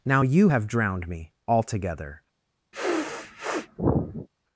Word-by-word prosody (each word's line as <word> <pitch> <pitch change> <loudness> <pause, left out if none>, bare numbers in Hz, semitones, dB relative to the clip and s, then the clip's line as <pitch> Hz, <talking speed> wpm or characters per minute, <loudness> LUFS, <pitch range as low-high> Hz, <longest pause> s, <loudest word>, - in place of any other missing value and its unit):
"Now 135 +1 +4
you 165 +11 +6
have 125 - +4
drowned 105 -6 -1
me 80 -2 -11 0.2
altogether." 95 -10 -1
110 Hz, 80 wpm, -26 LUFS, 85-130 Hz, 0.2 s, you